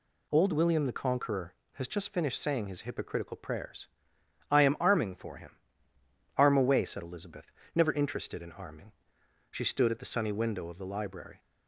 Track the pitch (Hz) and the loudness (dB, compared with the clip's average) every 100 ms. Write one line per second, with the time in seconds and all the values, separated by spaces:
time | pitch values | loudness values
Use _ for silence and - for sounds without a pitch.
0 | _ _ _ 151 190 151 170 160 139 - | _ _ _ 4 4 4 4 4 0 0
1 | 127 127 - 101 87 _ _ - 131 208 | -2 -2 -2 -4 -4 _ _ -8 -4 -4
2 | - - 151 - 151 139 101 92 120 - | -2 -2 -2 -2 -2 -2 -4 -6 -6 -6
3 | - 123 101 - - 117 76 - - _ | -4 -4 -4 -8 -6 -6 -6 -12 -18 _
4 | _ _ _ _ _ 147 139 147 175 190 | _ _ _ _ _ 4 4 4 2 2
5 | 101 90 87 73 - _ _ _ _ _ | 0 -6 -12 -12 -14 _ _ _ _ _
6 | _ _ _ - 143 139 127 135 92 - | _ _ _ 4 6 6 6 4 2 -6
7 | 85 87 85 76 - _ - 165 156 147 | -8 -10 -12 -16 -18 _ -4 2 2 2
8 | 143 104 - 90 85 - 87 78 104 _ | 0 -2 -6 -8 -10 -10 -12 -12 -18 _
9 | _ _ _ _ _ - 123 - 117 113 | _ _ _ _ _ -2 -2 2 2 2
10 | - 120 107 104 113 98 85 87 95 101 | -2 -2 0 0 0 -2 -6 -6 -6 -4
11 | 101 90 82 85 _ _ | -4 -8 -14 -18 _ _